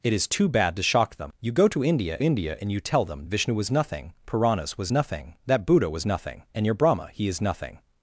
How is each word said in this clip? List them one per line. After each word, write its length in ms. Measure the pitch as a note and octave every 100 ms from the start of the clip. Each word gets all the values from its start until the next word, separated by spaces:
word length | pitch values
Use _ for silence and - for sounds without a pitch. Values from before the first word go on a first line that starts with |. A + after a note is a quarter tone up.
It 100 | A#2
is 140 | G#2+ -
too 220 | - G3+
bad 260 | A#2 F2+
to 80 | F2
shock 340 | - A#2+ A2 -
them. 140 | D2+ -
You 100 | A2+
go 160 | A#2+ G#3
to 160 | D#3+
India 360 | C3+ D#3+ E2+ D#2+
India 380 | D#3 B2+ D#2 -
and 100 | G2+
you 80 | G2+
tell 240 | - D3
them 220 | E2 C#2+ D#2
Vishnu 260 | G#2 -
was 160 | A2 G2+
nothing, 420 | C#3 D3+ D2+ D#2+ - -
Puranas 500 | A2+ A2+ G#2 D2+ -
was 160 | F2+
nothing, 460 | C3 - D#2 D2 - -
that 180 | C3
Buddha 240 | F#2+ E3+ F2
was 180 | D#2+
nothing, 380 | G#2+ F#2+ - - _
and 120 | A2 G#2+
your 80 |
Brahma, 340 | G#2+ D#3+ C#3 E2+
he 140 | - G2+
is 140 | F2+
nothing. 380 | G2+ - C2+ - _ _